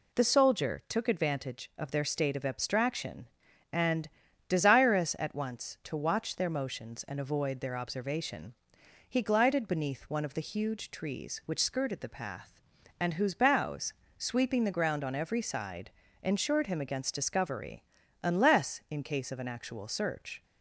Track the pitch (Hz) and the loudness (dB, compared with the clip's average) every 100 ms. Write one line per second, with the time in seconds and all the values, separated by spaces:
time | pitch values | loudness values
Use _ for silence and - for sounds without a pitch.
0 | _ - 240 277 269 254 127 78 _ 226 | _ 2 6 8 8 6 0 -2 _ -2
1 | - 175 151 139 135 123 - - 135 151 | 0 0 0 0 -4 -10 -14 -10 -4 -2
2 | 147 - 147 139 135 127 - 208 247 - | 0 0 0 0 -4 -4 0 2 0 -2
3 | 131 143 120 _ _ _ _ 170 170 160 | -8 -10 -16 _ _ _ _ 0 2 0
4 | 156 _ _ _ _ 180 202 240 262 196 | -4 _ _ _ _ 4 8 8 6 4
5 | 165 - 151 143 131 120 - - - 151 | 2 -2 -4 -4 -6 -6 -10 -12 -6 -2
6 | 156 202 - - 180 156 135 - 113 117 | 0 0 -2 -2 0 0 -2 -6 -10 -12
7 | - 139 135 147 139 131 131 123 123 131 | -6 -6 -2 0 0 -2 -4 -4 -6 -6
8 | 127 156 - 92 87 - _ _ - - | -4 -4 -4 -8 -12 -16 _ _ -20 -20
9 | _ 254 214 214 247 277 220 165 147 131 | _ -2 2 4 4 4 0 -2 -2 -4
10 | - 151 151 - - 208 214 220 - - | -4 -4 -2 -4 -4 -2 -2 -4 -8 -8
11 | 156 113 - - - 160 - 254 262 208 | -6 -6 -8 -10 -6 -2 0 0 -2 -4
12 | 120 - 110 90 - - _ _ - _ | -8 -8 -8 -8 -14 -20 _ _ -20 _
13 | 175 160 202 170 269 254 127 71 - - | -2 0 -2 4 4 4 0 -4 -8 -10
14 | _ _ - 247 262 254 220 170 160 147 | _ _ -2 2 2 2 0 2 0 0
15 | 135 139 160 156 - 123 101 90 - _ | -2 -2 0 -2 -2 -4 -6 -8 -12 _
16 | _ _ - 202 - 302 277 165 139 131 | _ _ 0 0 2 0 0 -2 -2 -2
17 | - - 143 190 180 127 - 57 _ _ | -4 -2 0 0 0 -4 -6 -12 _ _
18 | _ _ 175 175 269 254 135 - _ 151 | _ _ 0 4 6 6 4 -8 _ -8
19 | 135 143 127 127 123 120 - 117 104 - | -2 -4 -4 -6 -6 -8 -8 -10 -6 -2
20 | 202 - - - _ _ | -2 -4 -12 -14 _ _